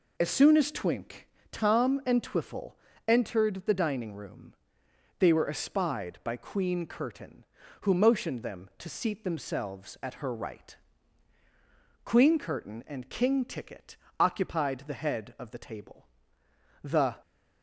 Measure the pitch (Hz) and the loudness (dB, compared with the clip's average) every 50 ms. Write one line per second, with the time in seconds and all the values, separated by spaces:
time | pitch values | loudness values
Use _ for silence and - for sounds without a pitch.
0 | _ _ _ _ - - - - 277 302 311 311 285 - - - - 185 135 101 | _ _ _ _ -4 -4 4 6 8 8 8 6 4 2 -4 -2 0 0 0 0
1 | 92 _ - - - _ _ _ _ _ - - 220 208 214 233 247 262 277 269 | -6 _ -18 -20 -20 _ _ _ _ _ -6 0 2 4 4 4 4 2 0 0
2 | 269 262 247 240 - - - 170 - - 123 - - 62 - _ _ _ _ - | 2 2 0 2 0 0 -2 -2 -2 -2 -10 -10 -10 -10 -16 _ _ _ _ -8
3 | _ - 226 247 226 - - 226 214 214 185 190 - - 202 156 175 151 139 127 | _ 2 2 2 2 2 0 2 2 2 -2 -2 -2 0 0 2 0 0 0 -4
4 | 117 110 101 101 104 92 98 101 101 - - _ _ _ _ _ _ _ _ _ | -6 -8 -10 -10 -12 -12 -14 -18 -20 -20 -20 _ _ _ _ _ _ _ _ _
5 | _ _ _ _ 190 170 160 160 151 127 151 - - - _ 202 185 160 131 110 | _ _ _ _ 4 4 6 4 2 0 -2 -6 -8 -4 _ -2 -2 -2 -2 -4
6 | 95 87 87 - _ 117 120 123 - - - 202 185 180 180 175 170 170 - - | -6 -8 -10 -8 _ -6 -6 -6 -10 -6 -2 -2 0 0 0 -2 -4 -6 -8 -8
7 | 151 120 - - 107 78 - 117 - _ _ _ - - - _ - 202 185 175 | -8 -8 -8 -12 -16 -16 -16 -20 -20 _ _ _ -20 -20 -20 _ 0 0 2 6
8 | 202 226 240 - - 170 135 117 107 113 98 90 92 - _ _ - 160 - - | 6 6 6 4 0 -4 -4 -4 -6 -8 -8 -8 -14 -18 _ _ -14 -12 -12 -4
9 | - 220 208 - _ 185 170 151 - - 170 135 113 98 98 95 95 - - - | -4 -4 -4 -2 _ -4 -4 -4 -4 -6 -4 -4 -4 -6 -8 -10 -14 -18 -14 -10
10 | - 127 - - 143 131 120 110 104 71 60 - _ - - _ _ _ _ _ | -10 -10 -8 -6 -6 -6 -4 -4 -6 -8 -8 -12 _ -20 -20 _ _ _ _ _
11 | _ _ _ _ _ _ _ _ _ _ _ _ _ _ _ _ _ _ _ _ | _ _ _ _ _ _ _ _ _ _ _ _ _ _ _ _ _ _ _ _
12 | _ - - 240 262 302 330 - - - 147 120 - 98 107 113 - - 147 131 | _ 2 6 6 6 6 4 2 0 -4 -4 -4 -6 -8 -10 -10 -10 -10 -10 -10
13 | 123 - - - 240 262 277 269 247 - - 160 - - - - _ - - _ | -10 -10 -2 0 0 2 2 0 -2 -4 -6 -10 -10 -10 -16 -20 _ -20 -20 _
14 | _ - _ _ 170 180 - - 180 - - 165 147 139 135 127 135 151 143 - | _ -20 _ _ 0 0 2 -2 -6 -2 -2 -2 0 0 -4 -6 -6 -10 -8 -4
15 | 160 151 127 113 107 120 - - 127 110 - - - - 113 104 104 - - - | -4 -2 -2 -4 -6 -10 -14 -14 -12 -12 -12 -14 -10 -10 -10 -10 -10 -14 -20 -20
16 | _ _ _ _ _ _ _ _ _ _ _ _ _ _ _ _ - 143 147 156 | _ _ _ _ _ _ _ _ _ _ _ _ _ _ _ _ -8 0 2 4
17 | 139 127 117 - _ _ _ _ _ _ _ _ | 4 2 0 -6 _ _ _ _ _ _ _ _